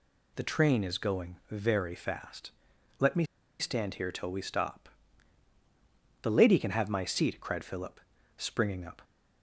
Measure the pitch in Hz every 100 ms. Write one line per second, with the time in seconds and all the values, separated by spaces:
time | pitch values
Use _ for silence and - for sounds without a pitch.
0 | _ _ _ - - - 151 123 95 87
1 | 107 95 87 90 _ 107 104 104 87 87
2 | - 87 - - - _ _ _ _ _
3 | 135 175 165 _ _ - - 120 101 -
4 | 92 - 92 95 - 101 82 - - _
5 | _ - _ _ _ _ _ _ _ _
6 | _ _ 120 110 233 196 - 101 101 98
7 | 90 - 139 - - 87 - 92 92 -
8 | _ _ _ - - - 104 92 87 -
9 | - _ _ _